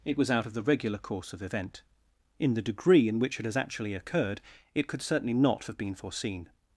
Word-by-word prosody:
It 145 - -2
was 135 -2 +3
out 115 -2 +2
of 115 - -10
the 115 - -4
regular 125 -8 +1
course - - -8
of - - -12
event. - - -6 0.6
In 140 -6 +2
the 115 - -1
degree 115 - +6
in 110 +1 0
which 130 +2 0
it 110 - -5
has 115 +4 -2
actually 110 -5 -3
occurred 105 - -2 0.3
it 150 - 0
could 150 -4 -6
certainly 145 -7 0
not 135 +1 +4
have - - -10
been 100 -4 -6
foreseen. 95 -1 -6
115 Hz, 220 wpm, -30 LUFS, 105-140 Hz, 0.6 s, degree